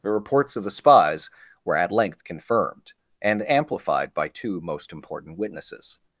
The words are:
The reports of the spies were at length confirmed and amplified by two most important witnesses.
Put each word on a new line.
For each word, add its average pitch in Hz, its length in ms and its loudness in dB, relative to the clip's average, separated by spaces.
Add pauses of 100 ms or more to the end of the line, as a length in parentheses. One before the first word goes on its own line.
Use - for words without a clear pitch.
The 101 80 -2
reports 120 440 0
of 110 80 -6
the 101 80 -4
spies 82 580 6 (340)
were 78 140 0
at 87 140 0
length 101 320 0
confirmed - 720 -4 (280)
and 104 280 0
amplified 92 640 0
by 76 140 -2
two 95 340 -8
most 80 300 -8
important 78 460 -14
witnesses. 85 640 -10 (200)